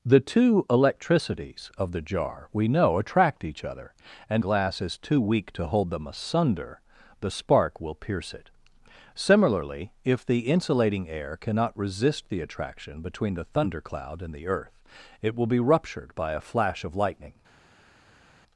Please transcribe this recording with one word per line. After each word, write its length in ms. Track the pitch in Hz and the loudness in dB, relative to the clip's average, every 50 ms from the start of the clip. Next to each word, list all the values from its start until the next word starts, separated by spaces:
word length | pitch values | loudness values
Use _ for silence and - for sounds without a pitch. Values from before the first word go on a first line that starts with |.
| _ | _
The 140 | 120 131 135 | 8 6 6
two 460 | - - - 226 247 247 220 190 - | 6 4 2 4 4 6 4 2 2
electricities 1000 | - 120 123 135 135 - _ - - 170 170 - - 101 82 76 - - - - - _ | 4 4 4 4 4 2 _ 0 2 2 2 2 -2 -6 -6 -8 -14 -14 -18 -20 -20 _
of 140 | - 98 87 | -6 -6 -4
the 100 | 87 87 | -4 -6
jar, 480 | 76 - 95 87 76 65 - - - - | -6 -4 -2 -2 -2 -4 -6 -12 -18 -6
we 160 | - 107 107 | -2 0 0
know, 300 | 113 135 170 170 107 82 | 2 2 4 4 4 2
attract 460 | 92 110 - - 180 185 156 - _ - | 0 -2 2 4 4 4 4 2 _ -10
each 200 | 80 73 - - | -10 -10 -8 -10
other, 300 | 71 64 64 64 - _ _ _ - - - - | -10 -10 -12 -16 -20 _ _ _ -20 -20 -20 -8
and 160 | _ 110 113 | _ -2 0
glass 440 | 107 92 104 101 95 92 - - | 2 2 2 2 2 0 -2 -4
is 160 | 101 85 - - | -6 -6 -8 -10
too 240 | - - 151 143 | -2 0 2 2
weak 280 | 110 98 113 110 92 - | 4 2 0 0 0 -4
to 160 | - - 85 73 | -8 -8 -4 0
hold 220 | 113 107 98 87 | 0 0 0 0
them 160 | 85 80 76 | -4 -8 -8
asunder, 760 | 69 - - - - - 165 175 139 98 80 64 - - - _ _ _ - - - - _ | -10 -12 -12 -8 -2 0 2 2 2 0 -2 -4 -12 -14 -20 _ _ _ -20 -20 -20 -14 _
the 80 | - 95 | -8 -6
spark 500 | - - - - 147 117 85 78 _ - | -6 -8 2 4 6 6 6 2 _ -8
will 140 | 80 78 76 | -10 -10 -10
pierce 400 | _ - - 101 87 - - - | _ -6 -6 -6 -6 -6 -10 -16
it. 160 | - - - _ _ _ _ _ _ _ - - - - - _ | -16 -18 -20 _ _ _ _ _ _ _ -20 -20 -20 -20 -20 _
Similarly, 760 | - - - 196 214 202 147 104 90 71 71 71 73 87 107 _ _ _ | -6 4 6 6 6 8 4 4 0 -2 -4 -8 -10 -10 -12 _ _ _
if 220 | 131 127 120 - | 0 0 0 2
the 140 | - 123 120 | 0 0 0
insulating 680 | 113 123 156 185 - - 147 123 113 107 101 98 92 80 | 2 2 2 2 2 2 2 2 2 2 2 -2 -4 -6
air 300 | 80 78 73 69 80 - | -8 -8 -8 -8 -10 -8
cannot 380 | - 110 107 110 117 113 - | -4 -2 0 0 0 -2 -2
resist 520 | 110 101 101 92 98 117 147 147 - - _ | -4 -6 -6 -2 0 0 0 0 0 -8 _
the 140 | 107 90 | -6 -6
attraction 580 | 76 - - - 78 67 - - - - 73 78 | -6 -8 -8 -8 -8 -8 -10 -16 -16 -14 -12 -10
between 340 | 80 90 - - 113 104 95 | -10 -10 -6 -4 -4 -4 -2
the 120 | 87 82 | -4 -8
thundercloud 720 | _ _ 151 147 98 80 78 - - - 73 65 67 78 87 | _ _ -2 -2 -2 -4 -6 -10 -8 -10 -10 -10 -10 -12 -12
and 140 | 92 80 78 | -12 -12 -12
the 120 | 71 80 | -10 -4
earth, 320 | 92 95 78 - - _ _ _ _ - - - - - _ | -4 -4 -4 -4 -10 _ _ _ _ -20 -20 -20 -20 -14 _
it 120 | - 110 113 | -4 -4 0
will 120 | 120 120 | 0 0
be 140 | 110 123 120 | 2 2 2
ruptured 520 | 117 131 156 160 - - - - - - - | 4 4 4 4 2 -6 -14 -14 -14 -12 -6
by 200 | - 82 78 78 | -4 -4 -2 -4
a 80 | 73 | -4
flash 420 | - - - 117 107 95 90 - - | -6 -4 -2 0 0 0 -2 -6 -10
of 100 | 90 78 | -8 -2
lightning. 440 | 98 101 98 82 _ 73 80 - _ _ _ _ _ _ _ _ _ _ _ _ _ _ _ _ _ _ _ _ _ _ _ _ | -2 -2 -2 -2 _ -18 -20 -20 _ _ _ _ _ _ _ _ _ _ _ _ _ _ _ _ _ _ _ _ _ _ _ _